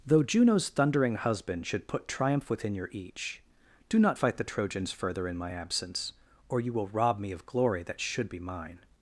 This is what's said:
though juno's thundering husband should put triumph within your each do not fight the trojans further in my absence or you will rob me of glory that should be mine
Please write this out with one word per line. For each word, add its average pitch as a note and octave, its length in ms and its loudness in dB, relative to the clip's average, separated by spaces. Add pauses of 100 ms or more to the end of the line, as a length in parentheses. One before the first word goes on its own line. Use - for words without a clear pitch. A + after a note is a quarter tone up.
though D3+ 180 6
juno's A3 460 4
thundering C#3 460 2
husband F#2+ 520 -2
should G2+ 200 -4
put - 200 -6
triumph C#3 420 0
within G#2+ 240 -2
your F#2 180 -6
each - 520 -10 (440)
do A3+ 120 4
not G#3 200 4
fight A#2+ 200 2
the A2+ 60 -4
trojans G2 480 -2
further F#2 360 -4
in F2+ 100 -4
my F2 140 -6
absence F2+ 640 -6 (360)
or B2+ 100 0
you A#2+ 120 -2
will G#2+ 160 -2
rob A2 320 2
me G2+ 120 -4
of E2+ 140 -10
glory A2+ 380 0
that - 160 -8
should - 300 -4
be F2+ 100 -10
mine F2+ 400 -10 (220)